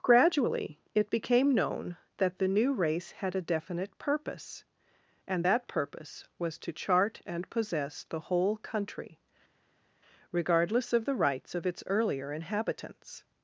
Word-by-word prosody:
Gradually 245 - +5 0.2
it 210 -1 +3
became 250 +4 +4
known 180 -6 0 0.2
that 185 -1 +1
the 190 - +3
new 215 +8 +3
race 170 - 0
had 190 -1 -4
a 190 - +1
definite 175 +3 -3
purpose, 295 +1 -4 0.6
and 180 -2 -1
that 235 +7 +3
purpose 145 +1 -5
was 170 -2 -3
to 170 - -6
chart 185 +6 +2
and 175 +1 -5
possess 170 -11 -2
the 160 - -5
whole 185 +6 +1
country, 210 -2 -6 1.1
regardless 175 +8 +2
of 235 -1 +3
the 275 - +1
rights 140 - 0
of 175 +1 -2
its 180 - -2
earlier 190 -9 0
inhabitants. 205 +8 -5
190 Hz, 140 wpm, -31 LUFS, 170-225 Hz, 1.1 s, Gradually